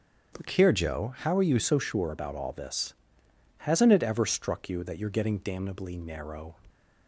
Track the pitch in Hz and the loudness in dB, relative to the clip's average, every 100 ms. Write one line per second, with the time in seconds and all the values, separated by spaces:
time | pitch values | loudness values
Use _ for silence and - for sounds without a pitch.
0 | _ _ _ - - - 190 95 80 69 | _ _ _ -14 -4 4 6 6 0 0
1 | 110 131 151 190 185 123 - 143 - 110 | -4 -4 -2 2 2 2 2 0 2 -2
2 | 82 73 73 73 65 67 67 - - - | -2 -4 -6 -4 -6 -6 -8 -8 -8 -12
3 | _ _ _ _ _ _ - 165 240 196 | _ _ _ _ _ _ -2 4 8 6
4 | 110 110 107 - - 87 - 87 90 85 | 4 0 0 0 -2 -4 -4 -6 -4 -4
5 | 104 107 107 101 98 92 98 92 92 87 | -2 0 0 -2 -4 -4 -6 -6 -8 -8
6 | 82 78 76 76 80 - - _ _ _ | -8 -10 -8 -10 -12 -16 -20 _ _ _